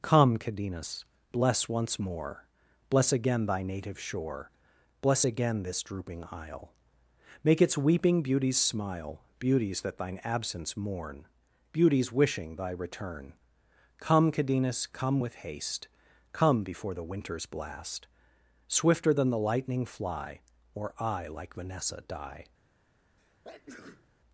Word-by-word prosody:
Come, 145 -7 +7
Cadenus, 100 - -6 0.3
bless 120 -5 +3
once 115 0 -1
more, 90 -6 -7 0.4
Bless 135 +1 +5
again 125 -3 +2
thy 95 -2 -1
native 95 +1 -7
shore, 80 - -7 0.5
Bless 135 0 +5
again 115 -4 0
this 90 0 -3
drooping 90 -3 -10
isle, - - -12 0.7
Make 160 +2 +6
its 175 -3 +6
weeping 170 +3 +4
beauties 130 -1 +2
smile, 100 - 0 0.2
Beauties 125 -8 +1
that - - -6
thine 90 0 -7
absence 110 -8 -3
mourn, 85 -9 -7 0.5
Beauties 140 -7 +4
wishing 105 - +2
thy 95 -1 -5
return: 90 -5 -9 0.6
Come, 160 0 +5
Cadenus, 130 -4 +1
come 135 +1 -1
with 120 -3 -2
haste, - - -6 0.4
Come 145 -9 +4
before 95 +1 -7
the 85 -1 -8
winter's 85 -2 -7
blast; - - -8 0.6
Swifter 165 -1 +5
than 140 -3 +3
the 115 - 0
lightning 125 +4 0
fly, - - -7 0.3
Or 105 0 -7
I, 105 -7 -3
like 75 0 -12
Vanessa, 90 0 -5
die. - - -11
115 Hz, 120 wpm, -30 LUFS, 95-130 Hz, 0.7 s, Come